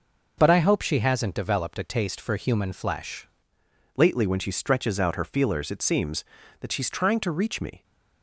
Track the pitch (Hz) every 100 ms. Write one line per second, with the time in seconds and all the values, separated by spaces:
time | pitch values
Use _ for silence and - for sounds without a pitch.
0 | _ _ _ - 156 175 165 208 - 139
1 | 127 127 107 90 92 101 82 - 95 123
2 | 98 - - 104 - 110 98 92 98 78
3 | - - - _ _ _ _ _ _ -
4 | 170 123 101 95 - - - 131 117 98
5 | 90 80 82 139 127 80 76 101 - -
6 | 78 78 - - - _ - - 127 -
7 | 190 226 190 156 220 - - - _ _
8 | _ _